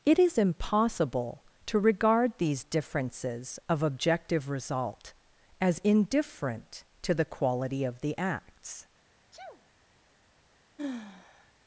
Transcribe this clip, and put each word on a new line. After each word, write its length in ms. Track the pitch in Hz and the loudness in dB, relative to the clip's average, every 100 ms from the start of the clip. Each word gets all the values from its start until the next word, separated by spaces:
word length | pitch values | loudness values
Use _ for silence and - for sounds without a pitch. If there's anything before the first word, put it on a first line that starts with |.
It 140 | - 320 | 4 6
is 220 | 359 - | 6 4
impossible 1040 | 196 165 - 208 233 - 143 127 120 - - _ - | 2 0 0 2 2 0 0 0 -4 -10 -20 _ -2
to 100 | 214 | 2
regard 540 | 214 208 220 226 247 - | 2 4 4 4 2 0
these 240 | 160 139 | -2 -2
differences 960 | - 160 - 151 127 - 127 120 127 - - | -2 -4 -2 -4 -4 -6 -8 -8 -12 -16 -4
of 140 | 160 | 0
objective 680 | 156 131 165 165 - 165 135 | 0 0 0 0 0 -2 -2
result 640 | 139 - 131 120 - - - _ _ _ - | -6 -4 -4 -4 -8 -20 -20 _ _ _ 0
as 160 | 185 165 | 0 2
indifferent 1000 | 208 214 208 277 302 - 135 113 - - - _ | 4 4 4 0 -2 -6 -6 -6 -12 -20 -20 _
to 100 | - | -2
the 120 | 165 | 0
quality 580 | 156 - 131 123 131 135 | 0 0 0 0 -2 -2
of 180 | 131 123 | -4 -4
the 160 | 147 147 | -6 -4
acts. 680 | 190 139 - _ - - - _ _ _ _ - 719 415 _ _ _ _ _ _ _ _ _ _ _ - 285 240 208 190 - _ _ _ | -4 -6 -10 _ -18 -18 -20 _ _ _ _ -18 -18 -20 _ _ _ _ _ _ _ _ _ _ _ -10 -8 -8 -12 -20 -20 _ _ _